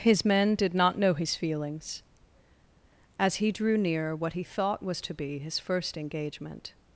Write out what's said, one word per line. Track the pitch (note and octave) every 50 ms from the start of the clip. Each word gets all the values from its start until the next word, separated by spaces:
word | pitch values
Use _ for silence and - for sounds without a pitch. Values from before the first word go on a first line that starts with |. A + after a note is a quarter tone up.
His | - A3+ A3 F3 -
men | G#3+ G3 G3 G3+ G#3+ G#3+
did | G3+ G3+ F3+ F3
not | F#3 F3+ F3+ -
know | - G3+ F#3+ E3+
his | C#3+ E3+ D#3 -
feelings | - F3+ D#3+ D#3 D3+ D3 D3 D3+ D#3 - - - - _ _ _ _ - _ _ _ _ _ - _ _ _ _ _ _ _ _ _ _ _ _ -
as | G3 G3 -
he | - G#3+ A3
drew | F#3+ - G#3+ A3 A3
near | A3 G3+ F3 D#3+ D#3+ D#3 D#3 D#3+
what | D#3 E3 E3 D#3
he | F3+
thought | F#3 - - - F#3+ G3 G#3+ -
was | - F#3 F3 -
to | - - E3
be | - D3 C#3 C#3+
his | C#3 C#3 D#3 - -
first | - - F#3 F#3 E3+ - -
engagement. | E3 D3+ D3 D#3+ D#3 D3+ D3 - - D#3+ D#3 D#3 - - - - _ _ _ _